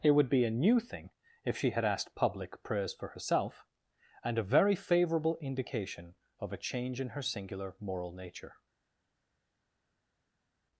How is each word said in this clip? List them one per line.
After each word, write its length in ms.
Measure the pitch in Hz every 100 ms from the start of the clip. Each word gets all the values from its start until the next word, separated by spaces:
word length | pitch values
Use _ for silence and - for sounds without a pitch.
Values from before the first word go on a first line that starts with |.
It 80 | 151
would 180 | 147 131
be 140 | 131
a 60 | 117
new 280 | 113 175 247
thing, 320 | - 82 80 _ _ _
if 120 | 127 -
she 140 | 131
had 140 | 110
asked 300 | 107 101 -
public 480 | - 117 95 90 -
prayers 300 | - 104 95
for 160 | - 98
herself, 560 | - - 165 104 - _ _ _ _ _ -
and 140 | 120 113
a 60 |
very 320 | 98 139 202
favorable 640 | - - 175 170 165 156 165
indication 760 | 139 131 123 117 95 - 87 - _ _
of 120 | 98
a 60 | 98
change 420 | - 127 127 123
in 100 | 127
her 120 | 123
singular 540 | 131 107 98 95 98 -
moral 320 | 101 92 87
nature. 480 | 90 92 - - - _ _ _ _ _ _ _ _ _ _ _ _ _ _ _ _ _ _ _ _ _